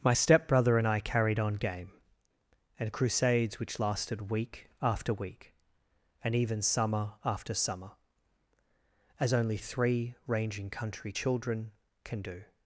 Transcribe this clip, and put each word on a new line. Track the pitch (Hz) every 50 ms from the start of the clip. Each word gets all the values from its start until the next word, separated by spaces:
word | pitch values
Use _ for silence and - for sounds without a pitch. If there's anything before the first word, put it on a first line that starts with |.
| -
My | 127 120
stepbrother | - - - 160 165 - - 139 131 117 120 117
and | 113 113
I | 110 110 107
carried | - - - 117 110 110 107 110
on | 107 107 104
game | 101 - 101 90 90 90 92 - - _ _ _ _ _ _ _ _ _ _ _ _ _ _ _ -
and | 120 107 -
crusades | - 131 120 - - 131 127 120 120 117 107 - -
which | 113 - - -
lasted | 110 104 104 - - - 117 107 104 98
week | 110 110 117 - - - - - _ _
after | 143 120 104 - - -
week, | 110 101 101 92 - _ - - _ _ _ _ _ _ _ _ _ _ _ _ _ _
and | - 117 117
even | 120 120 110 113 107
summer | 101 - - 123 113 107 107 107 104 104 - _ -
after | 123 104 - - -
summer, | 113 - - - 95 92 92 95 - _ _ _ _ _ _ _ _ _ _ _ _ _ _ _ _ _ _ _ _ _ _ _ _ -
as | 139 117 123
only | 120 117 110 107
three | 104 - - - 131 123 123 123 120 117 120 123 _ _ -
ranging | 117 110 110 110 104 101 101 98
country | - - 117 107 98 - - 107
children | 98 - - 131 127 120 - 123 113 110 110 110 _ _ _ _ _ _ _
can | - 120 104
do. | 95 101 90 90 101 - _ _ _